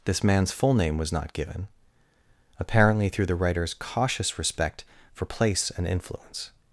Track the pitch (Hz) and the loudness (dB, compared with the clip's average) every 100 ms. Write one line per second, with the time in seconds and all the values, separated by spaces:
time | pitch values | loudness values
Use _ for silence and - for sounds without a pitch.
0 | - 92 107 98 92 - 135 123 82 78 | -2 0 4 4 2 0 2 4 2 -2
1 | 80 82 73 - 71 85 95 _ _ _ | -2 -4 -4 -8 -8 -8 -12 _ _ _
2 | _ _ _ _ _ - - 113 107 107 | _ _ _ _ _ -10 0 6 6 6
3 | 101 - 92 87 90 87 82 - - - | 0 0 0 2 2 0 -4 -6 -6 -2
4 | 127 - 101 - 80 - 80 - - - | -2 -2 -6 -4 -6 -2 -4 -4 -20 -20
5 | - - - - 113 92 - - 87 92 | -20 -10 -8 0 0 0 -4 -4 -2 -2
6 | - - - - - _ _ | -4 -14 -14 -14 -14 _ _